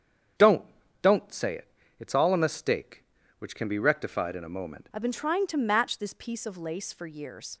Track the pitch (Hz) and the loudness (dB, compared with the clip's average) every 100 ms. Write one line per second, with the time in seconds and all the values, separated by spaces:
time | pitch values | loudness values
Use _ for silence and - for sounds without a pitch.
0 | _ _ _ _ 214 131 - _ _ _ | _ _ _ _ 8 8 -2 _ _ _
1 | 190 202 - - 107 82 _ _ _ _ | 4 4 0 -6 -4 -4 _ _ _ _
2 | 117 135 170 185 156 - - 92 - - | -2 2 4 4 0 0 -2 -2 -2 -20
3 | _ _ _ _ 101 - 107 104 127 151 | _ _ _ _ -12 -6 -2 2 2 0
4 | 101 - 87 90 82 92 85 76 - 214 | -4 -4 -4 -6 -8 -8 -8 -12 -12 -4
5 | 240 247 302 359 392 302 220 214 240 - | -4 -2 -2 0 0 0 0 0 0 -6
6 | 208 - - 233 220 180 165 170 - - | -8 -10 -10 -8 -8 -8 -8 -8 -10 -12
7 | 170 151 143 95 - - | -12 -10 -12 -12 -14 -14